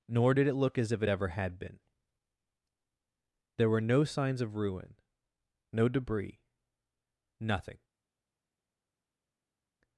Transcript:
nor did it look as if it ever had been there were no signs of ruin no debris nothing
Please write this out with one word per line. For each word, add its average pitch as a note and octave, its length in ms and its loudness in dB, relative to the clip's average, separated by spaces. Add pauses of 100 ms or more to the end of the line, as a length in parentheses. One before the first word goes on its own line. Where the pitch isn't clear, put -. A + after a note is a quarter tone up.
nor A#2+ 260 4
did C#3 140 4
it C3+ 80 0
look C3 220 0
as A#2 140 0
if A2 120 0
it G2+ 60 2
ever G2 220 0
had F#2 300 -6
been F#2 200 -14 (1800)
there A2+ 120 2
were A2 120 2
no B2 240 2
signs C3+ 360 -4
of G#2+ 140 -4
ruin G2+ 420 -4 (760)
no A2+ 160 2
debris A2+ 560 -4 (960)
nothing A2 400 -6 (2250)